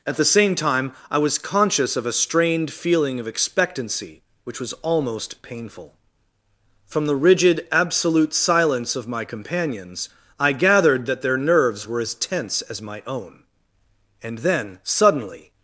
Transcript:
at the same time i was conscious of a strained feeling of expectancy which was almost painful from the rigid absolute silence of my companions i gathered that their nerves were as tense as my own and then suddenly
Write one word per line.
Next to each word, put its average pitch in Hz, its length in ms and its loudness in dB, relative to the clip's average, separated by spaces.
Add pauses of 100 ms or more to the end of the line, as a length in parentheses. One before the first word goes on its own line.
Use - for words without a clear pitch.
at 147 120 -4
the 151 80 2
same 202 300 4
time 135 380 -2 (180)
i 143 80 0
was 147 180 2
conscious 185 580 0
of 120 100 -2
a 120 80 -2
strained 165 580 0
feeling 147 480 0
of 113 80 -8
expectancy 110 920 -4 (220)
which - 160 -10
was 120 140 -8
almost 143 680 -4
painful 107 500 -14 (960)
from 156 180 -2
the 147 100 2
rigid 170 560 4
absolute 160 640 2
silence 151 600 2
of 117 120 -6
my 117 180 -6
companions 107 840 -6 (320)
i 143 140 4
gathered 156 520 4
that 127 160 -2
their 131 160 0
nerves 135 480 2
were 117 140 -4
as 110 140 -4
tense - 480 -4
as 110 200 -12
my 104 240 -12
own 113 380 -10 (800)
and 117 140 -8
then 117 460 -2
suddenly 131 680 0 (120)